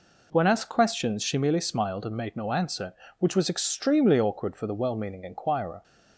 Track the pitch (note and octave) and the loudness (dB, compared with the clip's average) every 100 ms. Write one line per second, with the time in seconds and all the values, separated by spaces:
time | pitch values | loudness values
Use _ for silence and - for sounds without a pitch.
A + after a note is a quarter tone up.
0 | _ _ _ - F3 A3+ - - A3+ - | _ _ _ 2 4 2 0 2 2 2
1 | A#2 G#2 - C#3 C#3+ E3 - A#2+ G2+ F#2+ | -2 -2 -2 0 2 0 -2 -2 -2 -2
2 | A2+ A2 A2+ - G#2+ C#3 F3+ - F2+ _ | -6 -6 -6 -6 -4 -2 -4 -6 -8 _
3 | - _ F3+ F#3+ F3+ F3+ - - C4 D4+ | -20 _ 2 2 0 -2 -4 -2 2 4
4 | A#3+ C3+ G#2+ - G2+ - G#2+ G#2 - A2 | 6 6 4 0 -6 -4 -6 -2 -2 -2
5 | G#2 F#2+ F#2 - - C#3+ F#2 - _ _ | -6 -8 -12 -6 -2 -2 -2 -10 _ _
6 | _ | _